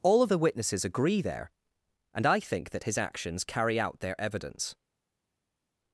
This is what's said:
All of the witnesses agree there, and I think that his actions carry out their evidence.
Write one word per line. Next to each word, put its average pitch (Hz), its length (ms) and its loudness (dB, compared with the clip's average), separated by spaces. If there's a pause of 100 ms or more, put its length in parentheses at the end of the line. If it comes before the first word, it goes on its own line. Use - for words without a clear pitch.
All 220 200 8
of 208 80 4
the 190 80 6
witnesses 120 480 2
agree 160 360 2
there, 76 300 -4 (640)
and 110 100 -2
I 180 160 4
think - 300 -6
that - 140 -8
his 110 160 -2
actions 90 460 -6
carry 113 360 0
out 101 200 -4
their 92 200 -6
evidence. 101 560 -6 (1160)